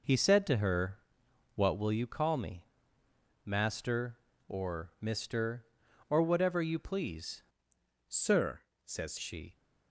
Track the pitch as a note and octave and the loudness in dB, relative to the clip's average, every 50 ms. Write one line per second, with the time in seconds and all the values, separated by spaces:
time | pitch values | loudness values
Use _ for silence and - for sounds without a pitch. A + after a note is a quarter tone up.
0 | - - C3+ B2 - - G3 G3+ G3 - C3+ G#2+ G#2 F#2+ F2+ F2 F#2 F#2 G2 - | 4 2 2 4 6 6 6 6 6 2 0 2 2 2 2 2 0 -2 -4 -14
1 | _ _ _ _ _ _ _ _ _ _ _ - G2+ F#2+ D#2+ G2+ G#2 G#2+ A2 A2 | _ _ _ _ _ _ _ _ _ _ _ 2 2 2 2 2 0 0 0 0
2 | A#2+ A#2 - - D3+ D#3+ D#3+ C#3 G2+ E2+ F2+ E2+ - _ _ _ _ _ _ _ | -2 -4 -2 -2 0 0 0 -2 -2 -6 -8 -12 -16 _ _ _ _ _ _ _
3 | _ _ _ _ _ _ _ _ _ G2+ G2+ G2+ G#2+ A2 - - - B2 A#2+ A#2+ | _ _ _ _ _ _ _ _ _ -2 0 2 2 0 -2 -2 -2 -2 -2 -2
4 | A#2+ B2 A#2 _ _ _ _ _ _ - G2 F#2+ F#2+ F2+ E2+ E2 E2 E2+ _ _ | -2 -6 -10 _ _ _ _ _ _ -8 -6 -4 -2 -2 -4 -4 -6 -10 _ _
5 | G#2+ A2 A2 - - - - A2+ A2+ A2+ A#2 A#2+ - _ _ _ _ _ _ _ | -4 -4 -4 -4 -6 -4 -2 -2 -2 -2 -4 -8 -14 _ _ _ _ _ _ _
6 | - _ D3 D#3+ E3 E3 F3 E3+ F3+ F#3 E3+ F3 E3 D#3+ D#3+ D#3+ _ - G3 G3+ | -6 _ 2 2 2 2 2 2 2 0 0 0 -2 -2 -4 -6 _ -6 -6 -4
7 | F3 G#2 D#2+ D#2+ - - - - _ _ _ _ _ _ _ _ _ _ _ _ | -4 -4 -6 -8 -8 -10 -12 -12 _ _ _ _ _ _ _ _ _ _ _ _
8 | _ _ - - - - G#3 E3+ G2+ D2+ B1 - _ _ _ _ _ - - - | _ _ -4 -2 2 4 4 4 4 0 -4 -8 _ _ _ _ _ -10 -6 -6
9 | E2 D#2 - - - - - E2 D#2+ F2 - _ _ _ _ _ _ _ | -6 -6 -6 -8 -8 -8 -8 -10 -10 -12 -16 _ _ _ _ _ _ _